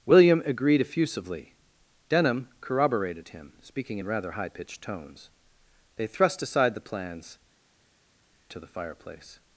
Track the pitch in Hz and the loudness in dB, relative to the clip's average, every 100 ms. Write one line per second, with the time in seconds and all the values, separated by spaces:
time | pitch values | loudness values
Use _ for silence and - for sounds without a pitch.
0 | - 175 175 165 156 120 143 147 127 165 | 8 8 8 4 0 -2 2 2 2 -2
1 | 156 - 90 82 - _ _ _ _ _ | -2 -4 -8 -10 -12 _ _ _ _ _
2 | _ 165 156 120 120 _ - 131 143 113 | _ 2 2 0 -8 _ -4 0 2 2
3 | 92 82 82 85 71 - - - 123 104 | -2 -8 -14 -18 -20 -20 -12 -12 -8 -8
4 | 95 110 90 104 90 - 87 - - 95 | -4 -4 -6 -8 -8 -10 -14 -12 -10 -10
5 | 71 69 - _ _ _ _ _ _ - | -12 -20 -20 _ _ _ _ _ _ -8
6 | 110 - 185 - 151 147 123 107 - 104 | -8 2 0 2 -2 2 2 0 -10 -8
7 | 90 85 - - _ _ _ _ _ _ | -8 -12 -16 -20 _ _ _ _ _ _
8 | _ _ _ _ _ - 80 92 85 76 | _ _ _ _ _ -18 -12 -10 -10 -10
9 | - 80 - - _ | -16 -18 -20 -20 _